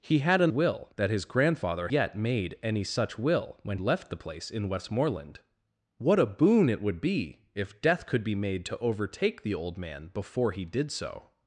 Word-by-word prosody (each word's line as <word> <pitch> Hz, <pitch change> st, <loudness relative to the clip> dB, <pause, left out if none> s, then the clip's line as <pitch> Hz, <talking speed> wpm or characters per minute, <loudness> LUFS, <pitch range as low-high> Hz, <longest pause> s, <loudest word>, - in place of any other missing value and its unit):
He 155 Hz, -1 st, +3 dB
had 180 Hz, +6 st, +5 dB
an 170 Hz, -2 st, +6 dB
will 160 Hz, +3 st, 0 dB
that 100 Hz, -2 st, +1 dB
his 105 Hz, -4 st, -1 dB
grandfather 125 Hz, -, +1 dB
yet -, -, +1 dB
made 110 Hz, -5 st, -2 dB
any 110 Hz, -3 st, -1 dB
such -, -, -2 dB
will -, -, 0 dB
when 100 Hz, -1 st, -5 dB
left 95 Hz, -, 0 dB
the -, -, -7 dB
place -, -, -10 dB
in 105 Hz, -3 st, -4 dB
Westmoreland. 105 Hz, -, -2 dB, 0.6 s
What 180 Hz, -, +5 dB
a -, -, +6 dB
boon 155 Hz, -, +6 dB
it 105 Hz, -, -1 dB
would 100 Hz, -5 st, -2 dB
be -, -, -2 dB
if 100 Hz, 0 st, -6 dB
death 165 Hz, +2 st, +3 dB
could 125 Hz, -3 st, 0 dB
be 105 Hz, -1 st, -2 dB
made 95 Hz, -3 st, -3 dB
to -, -, -5 dB
overtake 115 Hz, -, -1 dB
the 105 Hz, -2 st, -2 dB
old 85 Hz, -1 st, -6 dB
man 80 Hz, -3 st, -10 dB
before 110 Hz, +3 st, -1 dB
he 95 Hz, 0 st, -7 dB
did 140 Hz, -, -3 dB
so! -, -, -7 dB
105 Hz, 200 wpm, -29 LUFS, 95-140 Hz, 0.6 s, an